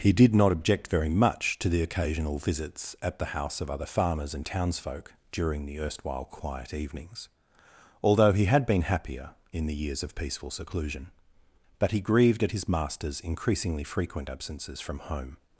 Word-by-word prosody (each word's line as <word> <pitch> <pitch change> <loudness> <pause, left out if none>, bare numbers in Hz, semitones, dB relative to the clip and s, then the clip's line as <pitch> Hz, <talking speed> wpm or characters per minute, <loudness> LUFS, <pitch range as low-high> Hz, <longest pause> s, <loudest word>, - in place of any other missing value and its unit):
He 100 - +7
did 125 0 +9
not 100 -2 +7
object 90 +4 +1
very 80 -4 +1
much 105 +8 +3
to - - +1
the 85 -1 +2
occasional 75 -2 -2
visits 80 0 -4
at - - -4
the - - -4
house 70 -1 -4
of - - -5
other - - -5
farmers 75 -5 -1
and 70 -1 -6
townsfolk 90 0 -4 0.2
during 75 -4 -2
the 75 +2 -9
erstwhile 65 -3 -5
quiet - - -9
evenings, 75 -2 -9 0.7
although 105 0 +7
he 100 +1 +3
had 135 +6 +5
been 105 -6 +3
happier 80 - -4 0.2
in 80 -2 -3
the 75 -1 -3
years 75 -2 -4
of - - -9
peaceful - - -6
seclusion. 75 -2 -6 0.7
But - - +2
he 105 - +1
grieved 115 +3 +5
at 105 - +2
his 105 -5 -4
master's 75 -4 -2
increasingly 80 -2 -2
frequent 70 -1 -5
absences 65 0 -8
from - - -7
home. 65 -2 -9
80 Hz, 175 wpm, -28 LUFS, 75-100 Hz, 0.7 s, did